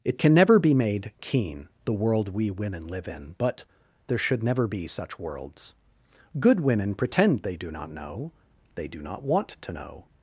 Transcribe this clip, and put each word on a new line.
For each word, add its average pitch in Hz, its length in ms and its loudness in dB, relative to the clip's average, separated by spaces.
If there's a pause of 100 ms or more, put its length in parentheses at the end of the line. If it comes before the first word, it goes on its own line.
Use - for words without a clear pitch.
"It 123 140 -2
can 151 160 6
never 190 260 8
be 156 140 4
made 104 380 0 (100)
keen, 78 460 -4 (180)
the 120 80 0
world 107 360 0
we 104 220 -2
women 92 360 -8
live 90 200 -8
in. 73 300 -12
But - 280 -2 (420)
there 120 100 0
should 113 260 -2
never 123 240 2
be 95 200 -6
such - 320 -8
worlds. 71 540 -10 (640)
Good 214 220 6
women 104 340 2
pretend 147 480 2
they 92 140 -6
do 82 140 -10
not 76 200 -10
know. 80 400 -10 (440)
They 80 120 -6
do 73 140 -12
not 82 220 -10
want 160 380 0
to - 120 -10
know!" - 380 -12 (140)